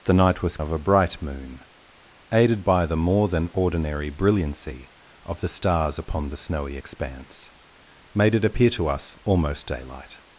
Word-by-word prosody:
The 95 - +5
night 95 0 +5
was 90 -1 -1
of 75 0 -5
a 80 - -1
bright 95 +3 +3
moon, 65 -3 -11 0.7
aided 115 -3 +4
by 90 -3 +4
the 80 0 -3
more 95 +6 +3
than 85 -1 -1
ordinary 80 -5 -1
brilliancy 75 -6 -1 0.3
of - - -8
the - - -1
stars 80 -4 0
upon 75 -3 -5
the 75 - -9
snowy 70 -2 -4
expanse, 65 0 -8 0.6
made 105 +2 +4
it 110 - 0
appear 120 +3 +4
to 120 - -1
us 70 0 -3
almost 75 -6 +1
daylight. 65 +1 -9
80 Hz, 160 wpm, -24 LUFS, 75-95 Hz, 0.7 s, The